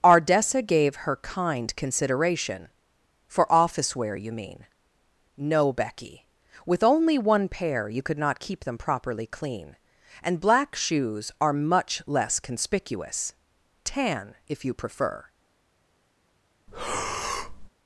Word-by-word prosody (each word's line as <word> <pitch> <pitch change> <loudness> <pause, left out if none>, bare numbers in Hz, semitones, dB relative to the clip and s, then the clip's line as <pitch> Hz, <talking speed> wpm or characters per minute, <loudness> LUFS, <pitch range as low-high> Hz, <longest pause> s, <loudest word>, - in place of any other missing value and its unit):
Ardessa 180 - +7
gave 150 -8 +2
her 135 - +1
kind 155 -12 -4
consideration. 135 - 0 0.6
"For - - +2
office 165 -3 +4
wear, 110 -5 -3
you 105 +4 -9
mean? 110 -4 -11 0.7
No, 145 0 +3
Becky. 130 - -7 0.4
With 175 0 +1
only 300 +6 +6
one 215 -4 +4
pair, 150 - -3
you 115 +5 -5
could 155 +2 -3
not 145 -2 0
keep 195 - -9
them 125 -3 -7
properly 115 -2 -3
clean; - - -9 0.5
and 170 -1 -1
black 245 +8 +5
shoes 115 -9 -1
are 150 0 +3
much 165 +5 +1
less 145 - +1
conspicuous. 130 - -3 0.5
Tan, 125 - -2
if 145 -2 -7
you 125 -2 -2
prefer." - - -5
150 Hz, 115 wpm, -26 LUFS, 125-180 Hz, 0.7 s, Ardessa